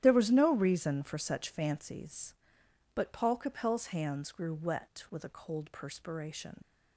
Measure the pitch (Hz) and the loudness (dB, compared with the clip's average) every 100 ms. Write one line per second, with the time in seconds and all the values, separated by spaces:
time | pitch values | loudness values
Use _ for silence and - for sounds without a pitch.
0 | 262 247 214 254 311 254 190 175 151 139 | 8 8 6 6 6 6 4 2 0 -2
1 | 147 151 - - - - 151 143 - - | -4 -8 -4 -6 -6 -4 -4 -4 -8 -12
2 | 156 - - _ _ _ _ _ _ - | -12 -14 -16 _ _ _ _ _ _ -4
3 | - - 233 240 277 - 233 233 - 170 | -4 0 0 0 -4 -4 -2 -2 -2 -4
4 | 151 143 143 - 165 156 165 156 - - | -2 -4 -8 -6 -6 -4 -2 -4 -6 -20
5 | - 160 180 - - 156 151 - 143 - | -12 -12 -12 -14 -8 -8 -8 -12 -12 -10
6 | - 160 151 - - - - _ _ | -10 -8 -8 -10 -12 -16 -20 _ _